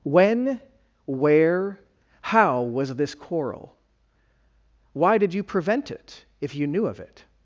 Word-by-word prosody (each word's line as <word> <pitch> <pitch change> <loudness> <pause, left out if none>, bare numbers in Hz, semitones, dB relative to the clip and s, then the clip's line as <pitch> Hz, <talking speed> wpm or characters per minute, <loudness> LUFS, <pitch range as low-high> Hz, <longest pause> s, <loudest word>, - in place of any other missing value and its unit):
When, 225 - +3 0.4
where, 160 +7 +2 0.4
how 205 - +4
was 130 +3 -4
this 145 +2 -3
quarrel? 155 -1 -7 1.2
why 180 +10 +4
did 205 -4 +1
you 200 +1 -3
prevent 210 - -2
it - - -16 0.2
if 145 0 -7
you 145 0 -2
knew 195 +10 -1
of - - -6
it? - - -20
170 Hz, 130 wpm, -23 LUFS, 145-205 Hz, 1.2 s, how